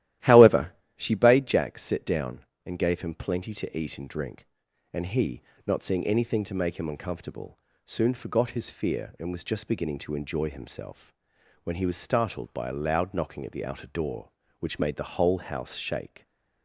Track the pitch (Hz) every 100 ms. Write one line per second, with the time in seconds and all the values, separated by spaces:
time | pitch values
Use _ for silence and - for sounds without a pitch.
0 | _ _ - 120 113 80 80 _ _ _
1 | - 104 117 135 131 92 67 - - 101
2 | - 82 64 64 _ _ - 90 87 87
3 | 85 80 - 90 104 107 - 80 78 -
4 | 69 78 65 - _ _ _ _ _ 85
5 | 87 120 82 60 _ _ - 90 - 92
6 | 80 110 117 110 101 95 87 - 80 76
7 | 90 85 - 52 50 _ _ _ - -
8 | 117 127 - 113 120 120 - - 92 64
9 | 53 - 85 90 - 107 - 110 78 73
10 | - 73 73 80 76 71 58 - 50 -
11 | - _ _ _ _ _ - 85 90 87
12 | - 120 113 - 58 64 62 69 78 82
13 | 92 92 78 - 60 - 64 69 - 87
14 | 76 57 - _ _ _ 82 - 76 73
15 | 67 - 87 92 - 67 - - - 71
16 | - - _ _ _ _